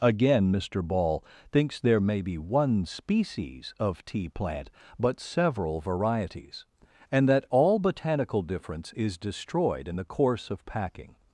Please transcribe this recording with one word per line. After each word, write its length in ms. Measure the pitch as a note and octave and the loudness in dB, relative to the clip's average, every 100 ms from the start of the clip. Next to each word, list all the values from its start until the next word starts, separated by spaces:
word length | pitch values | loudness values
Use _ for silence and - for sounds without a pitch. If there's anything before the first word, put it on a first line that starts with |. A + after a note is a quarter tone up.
Again, 480 | A#2+ G#2+ B2+ C3 F#2+ | 4 4 4 6 4
Mister 320 | G2 - G2+ | 2 0 -4
Ball 420 | E2 F#2 E2 D2+ - - - | 0 0 2 0 -6 -20 0
thinks 280 | C#3+ D3+ - | 2 2 0
there 220 | A#2+ A2 | 2 4
may 220 | G2 G#2 | 4 0
be 140 | F#2 E2 | -2 -6
one 480 | D#2+ C3 C#3+ G#2+ | -2 0 2 2
species 920 | F2 - - A3 G3 - C#2 C2 - - | 0 -8 0 0 0 -4 -8 -10 -16 -4
of 260 | G#2 F2 | -4 -4
tea 240 | - A2 E2+ | -6 -6 -6
plant, 400 | - F#2+ F#2+ - _ - - | -6 -6 -6 -10 _ -20 -2
but 200 | B2 B2+ | -2 -2
several 640 | - - F3 A2+ D#2+ D#2+ | -4 0 0 0 -4 -4
varieties, 880 | E2+ F2+ A2 A2+ F#2 - - - - _ _ _ - | -4 0 0 0 -4 -10 -16 -20 -20 _ _ _ -2
and 160 | C3+ C3+ | 2 4
that 180 | C3+ - | 2 4
all 300 | B2+ E3 G#3+ | 4 4 4
botanical 640 | F#3+ - D#3+ D3 B2 A2 | 0 -2 -2 -2 0 -2
difference 500 | E2+ F#2 - E2 E2+ | -2 -6 -6 -10 -10
is 240 | - A2 F2+ | -4 -4 -2
destroyed 720 | G#2 - - E3+ D#3+ C#2 F2+ | -8 -8 -6 -2 0 -2 -6
in 80 | |
the 100 | F2+ | -8
course 460 | F#2+ - C3 A#2 - | -6 0 2 0 -6
of 140 | G2+ | -10
packing. 500 | - A2 F#2+ - - - _ | -6 -6 -6 -8 -20 -20 _